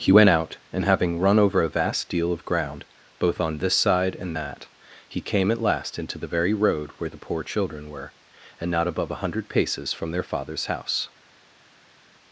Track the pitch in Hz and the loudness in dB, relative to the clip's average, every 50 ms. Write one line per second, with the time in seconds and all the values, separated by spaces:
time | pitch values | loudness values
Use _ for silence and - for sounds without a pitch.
0 | - - 95 104 107 101 85 82 82 - - - _ _ - 92 90 95 95 - | 6 8 8 8 8 8 6 4 0 -4 -10 -20 _ _ -4 -2 2 2 2 2
1 | 92 87 85 85 92 98 101 107 104 98 90 92 82 80 - 85 80 98 - - | 2 -2 0 2 2 4 6 6 4 4 4 2 0 2 0 0 -2 0 -2 -4
2 | - - - 85 85 87 87 82 - - 90 85 80 78 80 76 - _ _ - | -6 -4 -2 -2 0 0 -2 -4 -4 -2 -2 -2 -2 -4 -6 -10 -14 _ _ -20
3 | - _ _ _ 90 87 85 - 87 80 78 73 92 92 - - - 107 92 90 | -20 _ _ _ 0 0 0 0 -2 -2 -2 -2 -2 0 0 2 2 2 2 2
4 | 92 95 - - 92 90 82 80 76 71 65 - - - _ _ - - - - | 2 -2 -2 -4 -8 -6 -6 -6 -6 -8 -10 -12 -16 -20 _ _ -20 -20 -20 -20
5 | - _ - - - - - 101 95 98 117 113 113 104 82 69 - - - - | -20 _ -8 -6 -4 0 2 2 4 2 2 2 2 0 0 0 -4 -8 -8 -8
6 | 82 78 - 76 82 76 85 82 85 95 107 101 104 101 85 76 73 71 - - | -8 -8 -8 -8 -6 -2 -2 0 2 2 2 4 4 2 2 0 -4 -8 -8 -6
7 | 82 78 - 78 - - 87 80 78 - - 104 101 78 78 73 76 76 73 69 | -8 -8 -6 -10 -6 -4 -4 -4 -4 -4 -2 -2 -2 -2 -4 -10 -10 -10 -10 -10
8 | 67 - _ _ _ _ - - - - - - 87 87 87 82 82 85 82 90 | -10 -12 _ _ _ _ -20 -20 -20 -20 -10 -6 -4 0 0 2 0 0 0 -2
9 | 85 76 - - - 87 82 107 107 _ - 117 85 - - - 71 - - - | -4 -4 -4 -4 -4 -4 -4 -4 -8 _ 0 0 0 0 -4 -8 -6 -8 -6 -6
10 | 85 82 85 90 87 - - 71 71 78 78 - - - 85 67 - - - - | -6 -4 -4 -4 -4 -4 -6 -6 -4 -6 -8 -8 -4 -6 -6 -6 -4 -6 -6 -6
11 | - - _ _ _ _ _ _ _ _ _ _ _ _ _ _ _ _ _ _ | -6 -8 _ _ _ _ _ _ _ _ _ _ _ _ _ _ _ _ _ _
12 | _ _ _ _ _ _ | _ _ _ _ _ _